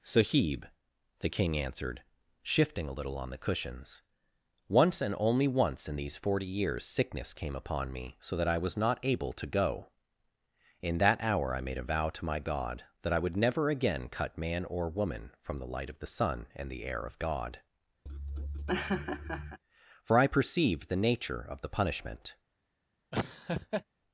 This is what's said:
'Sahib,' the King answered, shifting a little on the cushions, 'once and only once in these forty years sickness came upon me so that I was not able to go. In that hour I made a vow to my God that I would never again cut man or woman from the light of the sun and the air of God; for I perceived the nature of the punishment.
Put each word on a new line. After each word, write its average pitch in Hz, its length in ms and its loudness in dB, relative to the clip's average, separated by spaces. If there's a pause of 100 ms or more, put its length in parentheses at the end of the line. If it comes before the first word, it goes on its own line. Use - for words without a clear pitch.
'Sahib,' 98 600 4 (540)
the 85 100 0
King 82 260 2
answered, 65 480 -4 (380)
shifting 101 460 2
a 69 40 -6
little 67 260 -4
on 65 120 -6
the 65 80 -8
cushions, - 640 -6 (680)
'once 147 320 6
and 107 200 0
only 123 280 4
once 123 400 2
in 76 100 -2
these 71 200 -2
forty 98 300 0
years 92 400 0
sickness - 480 0
came 73 200 -4
upon 67 380 -2
me 65 260 -8
so - 180 -6
that 82 120 2
I 85 100 2
was 87 200 0
not 113 260 2
able 90 300 0
to - 120 -6
go. 73 420 0 (920)
In 85 180 0
that 101 240 4
hour 82 320 0
I 65 60 -2
made 65 160 -4
a 65 60 -4
vow 78 280 0
to - 140 -8
my 78 160 -2
God 67 440 -4 (180)
that 82 100 0
I 82 60 4
would 85 180 0
never 127 320 2
again 117 400 0
cut - 300 -4
man 85 260 -2
or 85 240 -2
woman 80 500 -2
from 73 200 -6
the 62 80 -6
light 67 240 -6
of 71 100 -14
the - 80 -4
sun 67 480 0
and 69 160 -8
the 60 140 -8
air 60 200 -4
of - 140 -12
God; 65 420 -4 (2500)
for 113 160 4
I 131 80 8
perceived 135 640 2
the 92 80 0
nature 95 460 0
of 73 180 -10
the - 80 -8
punishment. 73 680 -2 (1800)